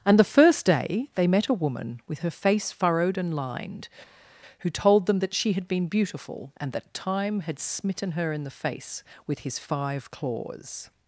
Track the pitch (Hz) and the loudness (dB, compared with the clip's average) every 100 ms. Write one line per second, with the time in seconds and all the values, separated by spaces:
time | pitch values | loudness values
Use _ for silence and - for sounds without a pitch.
0 | 202 208 208 - 330 302 - 143 - 196 | 8 6 8 8 8 6 2 2 2 -4
1 | 277 - 180 190 - 214 151 123 - 120 | -4 0 2 2 2 0 0 -4 -8 -10
2 | - 151 170 - 196 208 - - 180 165 | -10 -6 -6 0 0 2 -2 -2 0 2
3 | 180 185 180 156 131 120 - - - - | 0 -2 -4 -4 -6 -8 -10 -12 -16 -20
4 | - - _ - - _ 175 - 202 208 | -20 -20 _ -20 -20 _ -6 2 6 6
5 | 180 196 190 - 220 190 180 180 175 208 | 4 0 -2 -2 -2 -2 -2 -2 0 -2
6 | 202 - - - 135 _ 139 113 _ - | -2 -6 -12 -12 -12 _ -6 -6 _ -10
7 | - 190 202 208 165 143 - - 196 185 | -4 -4 -2 -4 -4 -8 -8 -4 -4 -4
8 | 190 160 165 151 143 - 151 - - - | -4 -2 -2 -4 -6 -6 -6 -6 -12 -16
9 | - - - 143 135 - - 147 139 139 | -16 -16 -6 -4 -4 -8 -4 -4 -2 -6
10 | - - 139 113 - - 135 - - _ | -8 -8 -6 -4 -8 -12 -14 -18 -18 _